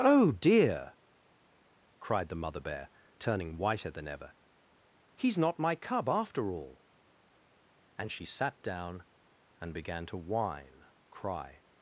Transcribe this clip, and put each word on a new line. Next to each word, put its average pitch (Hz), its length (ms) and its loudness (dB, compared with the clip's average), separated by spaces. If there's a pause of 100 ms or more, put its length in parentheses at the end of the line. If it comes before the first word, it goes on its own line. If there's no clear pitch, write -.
oh 269 280 8
dear!" 113 640 4 (1040)
cried 95 300 0
the 85 60 -6
Mother 80 240 -4
Bear, 69 300 -6 (300)
turning 90 380 -2
whiter 98 340 -2
than 76 160 -10
ever. 71 260 -12 (840)
"He's 240 220 0
not 165 220 0
my 165 160 0
cub 233 340 -4
after 147 420 -2
all," 69 300 -10 (1160)
and - 140 -6
she - 140 -10
sat - 360 -4
down 90 420 -8 (560)
and 85 140 -8
began 85 340 -6
to 101 100 -8
whine 82 680 -6 (240)
cry. 76 500 -8 (220)